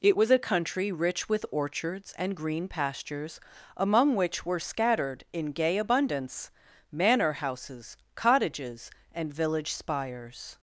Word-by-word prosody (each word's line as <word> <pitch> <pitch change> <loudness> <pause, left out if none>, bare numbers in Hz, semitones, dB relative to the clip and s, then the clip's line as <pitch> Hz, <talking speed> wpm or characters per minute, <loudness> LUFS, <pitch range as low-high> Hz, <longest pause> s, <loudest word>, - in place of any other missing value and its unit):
It 400 -1 +6
was 220 +3 +4
a 255 - +9
country 185 -2 -1
rich 175 +1 -1
with 215 -1 0
orchards 165 +6 -4
and 190 +2 -2
green 160 +3 -4
pastures, 145 +1 -5 0.4
among 225 +7 +5
which 180 -3 0
were 180 -1 -1
scattered, 220 - 0
in 155 -3 -3
gay 165 +4 +1
abundance, 215 - 0 0.4
manor 175 -1 +4
houses, 130 -4 -7 0.2
cottages, 140 - +2 0.2
and 160 -3 -5
village 155 0 -1
spires. 125 -5 -6
165 Hz, 130 wpm, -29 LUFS, 145-205 Hz, 0.4 s, a